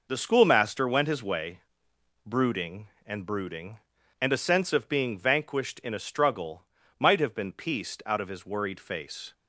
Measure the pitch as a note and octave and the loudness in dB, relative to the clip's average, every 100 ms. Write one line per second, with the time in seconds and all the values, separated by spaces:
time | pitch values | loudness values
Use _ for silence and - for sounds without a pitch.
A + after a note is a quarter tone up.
0 | _ C3 - A#3+ G3 A#2 G#2+ - C3 C3 | _ -8 4 6 8 8 4 0 2 2
1 | D3 C#3+ G#2 E2+ E2 F#2 _ _ _ _ | 0 -2 -2 -4 -4 -12 _ _ _ _
2 | _ _ G#2+ A#2+ B2+ G2 E2+ F2+ G#2 _ | _ _ -4 2 2 0 -6 -10 -16 _
3 | - G#2 F#2 G#2 F2+ E2 F2+ A2 _ _ | -10 -8 -4 -4 -4 -8 -12 -16 _ _
4 | _ _ C3 C3 - F3+ F#3 D3 - C#3+ | _ _ -2 0 2 2 2 -2 0 -2
5 | B2+ F#2+ B2 D3 D3+ C#3 B2 - B2+ G#2 | -2 0 2 0 0 -4 -4 -8 -8 -8
6 | - - D3 F#2+ E2 D#2+ _ _ _ _ | -8 2 2 2 -10 -10 _ _ _ _
7 | D3 F#3+ C3+ - G2 - E3+ C3 - - | 2 4 0 -2 -6 -6 -6 -6 -6 -12
8 | A2 G#2+ F#2+ F#2 F#2 G#2 G2+ F#2+ - F2 | -4 -4 -4 -10 -6 -6 -4 -8 -8 -8
9 | C#2 - - _ | -8 -14 -16 _